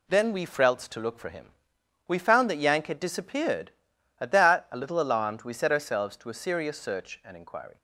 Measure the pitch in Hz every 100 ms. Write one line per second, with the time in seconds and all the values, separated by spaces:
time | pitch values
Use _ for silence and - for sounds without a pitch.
0 | _ 190 226 190 170 - 131 127 - 117
1 | 113 - 90 82 58 _ _ _ _ _
2 | - 180 180 233 240 151 143 151 156 147
3 | 175 - 180 277 320 87 - _ _ _
4 | _ _ 123 196 170 175 - 123 139 170
5 | 139 113 107 110 120 117 156 147 - 110
6 | 101 - 120 113 185 175 151 147 - 95
7 | - - 113 87 85 80 58 _